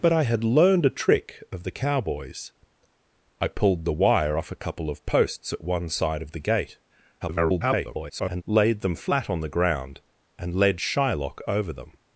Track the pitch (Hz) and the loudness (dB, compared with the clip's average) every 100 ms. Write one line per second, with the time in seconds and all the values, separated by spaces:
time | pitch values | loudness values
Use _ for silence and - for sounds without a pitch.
0 | 170 160 127 113 113 131 185 185 156 - | 2 2 2 0 2 4 6 6 2 2
1 | - 101 - - - 90 90 - 139 143 | 2 2 0 -20 -12 -8 -8 -4 -2 0
2 | 87 73 67 - - _ _ _ _ _ | -2 -4 -8 -12 -16 _ _ _ _ _
3 | _ _ _ _ 98 - 101 87 82 78 | _ _ _ _ -4 2 2 2 -2 2
4 | 101 107 76 76 - - 87 - 78 71 | 4 4 2 0 -4 -8 -8 -4 -6 -4
5 | - 139 - - - - 87 87 85 - | 0 2 0 -2 -8 -6 -2 -2 -2 -2
6 | 80 78 76 80 87 110 80 - _ _ | -2 -2 -6 -6 0 0 -2 -12 _ _
7 | _ _ - 82 82 90 - 101 65 78 | _ _ -6 0 2 2 2 0 -2 -6
8 | 76 - 98 90 98 107 107 104 95 85 | -8 -4 -4 -4 2 4 4 2 -2 -2
9 | - 139 - 85 78 85 90 73 67 69 | 0 -2 0 -4 -2 0 2 0 -4 -14
10 | _ _ _ - 90 90 101 90 - - | _ _ _ -8 -4 2 2 2 -2 0
11 | 135 82 69 - - 104 98 65 64 _ | 0 0 -4 -6 -4 -2 -2 -8 -12 _
12 | _ | _